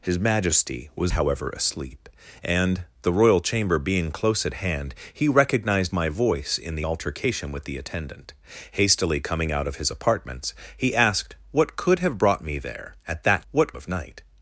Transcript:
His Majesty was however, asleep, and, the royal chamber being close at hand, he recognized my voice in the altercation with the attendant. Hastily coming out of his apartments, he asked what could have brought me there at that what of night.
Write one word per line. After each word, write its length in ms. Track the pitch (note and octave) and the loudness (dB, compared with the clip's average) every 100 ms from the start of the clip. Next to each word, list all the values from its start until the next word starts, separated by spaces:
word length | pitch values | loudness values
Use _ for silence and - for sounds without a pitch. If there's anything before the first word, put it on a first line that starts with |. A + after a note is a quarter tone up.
His 160 | - F2 | 0 0
Majesty 720 | A2+ A2 F2+ D#2 - B1+ C2 | 2 2 2 2 0 -8 -10
was 180 | - F2+ | -4 0
however, 420 | E2 D2 C2 C#2 | 2 2 0 -4
asleep, 580 | - - - C2 - - _ - - | -4 -4 -4 -10 -12 -20 _ -20 -12
and, 420 | - F2 F#2 F#2 F2+ _ | -2 0 2 0 -4 _
the 100 | - | 0
royal 280 | F2+ A#2 F#2 | 6 6 6
chamber 360 | - A#2 G2+ E2 | 2 -2 0 0
being 340 | C#2+ F#2 E2 | 2 0 0
close 360 | - A2 A2 D#2 | 0 0 0 -4
at 80 | |
hand, 400 | - F#2+ D2 C#2+ - - | -4 -4 -4 -6 -10 -18
he 160 | - D3+ | -2 4
recognized 640 | C3+ C#3+ B2+ G#2 G2 F2+ | 4 4 0 2 0 2
my 160 | F#2 E2 | 0 0
voice 480 | E2 A#2+ D2 - - | 2 0 0 -2 -6
in 180 | E2 | -4
the 120 | D#2+ | -4
altercation 680 | D#2+ E2 - C#2+ B2+ - D2 | -4 -4 -6 -2 -4 -2 -6
with 140 | C#2+ | -8
the 120 | - C2+ | -8 -10
attendant. 580 | C2 F2 D2+ - - - - - - | -8 -8 -8 -12 -18 -20 -20 -18 -8
Hastily 480 | - G2+ - F2 D2 | 0 2 4 2 0
coming 320 | - E2 E2 | 0 -2 0
out 140 | D2 D2+ | 0 -2
of 100 | - | -4
his 140 | D#2 | -6
apartments, 640 | - A#2 G#2+ - B1+ - - - - | 0 2 2 -2 -10 -10 -10 -20 -4
he 180 | C3 A2+ | 0 4
asked 380 | A2+ G#2 - - - | 4 2 -6 -18 -2
what 260 | C#3+ D#3 - | 0 0 0
could 220 | - F3+ | 2 2
have 220 | F3+ G#2 | 2 2
brought 240 | G#2 F#2+ | 2 2
me 160 | D#2 C#2+ | -2 -6
there 340 | C2 A1 - - - | -6 -10 -14 -16 -10
at 160 | E2+ | -2
that 200 | G#2 G2+ - | 2 0 0
what 260 | C#3 D#3 | 0 0
of 140 | - - | -2 -6
night. 340 | F2+ - - - _ | -6 -6 -18 -20 _